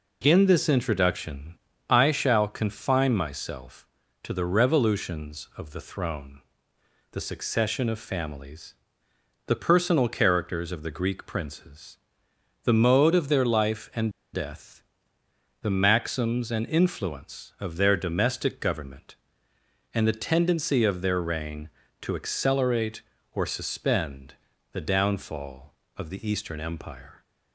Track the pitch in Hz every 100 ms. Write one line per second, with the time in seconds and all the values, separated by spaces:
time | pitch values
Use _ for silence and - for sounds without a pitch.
0 | _ _ 143 180 196 175 - 131 120 92
1 | 90 - - 71 73 - _ _ - 120
2 | 139 147 135 113 107 - 107 - - 131
3 | 135 110 76 71 - 69 64 - _ _
4 | _ _ - 90 87 98 127 151 113 101
5 | - 80 76 76 - - 78 78 - -
6 | 87 76 69 69 _ _ _ _ _ _
7 | _ 98 - 87 - - 107 - 117 110
8 | - 92 78 69 69 78 - _ _ _
9 | _ _ _ _ - 113 - 175 175 160
10 | 120 - 101 90 85 85 85 85 80 76
11 | 92 95 - 98 76 - 67 71 - -
12 | _ _ _ _ _ _ - 110 120 135
13 | 156 175 139 143 123 110 107 110 - -
14 | 110 - _ 92 73 76 - - _ _
15 | _ _ _ _ _ _ 107 95 98 113
16 | - - 117 123 113 113 113 160 180 -
17 | 90 71 71 - - _ 95 82 101 98
18 | 90 85 120 - 139 - 95 78 69 69
19 | - - _ _ _ _ _ _ _ 117
20 | 110 110 - 165 170 170 - 135 107 90
21 | 92 90 85 80 78 76 78 _ _ _
22 | - 85 - - 135 139 127 120 110 110
23 | _ _ _ - 87 - - - 139 110
24 | 78 67 69 - _ _ _ 95 80 95
25 | 101 101 - 76 69 67 69 _ _ -
26 | 80 95 107 104 - 78 80 80 - 67
27 | 67 - _ _ _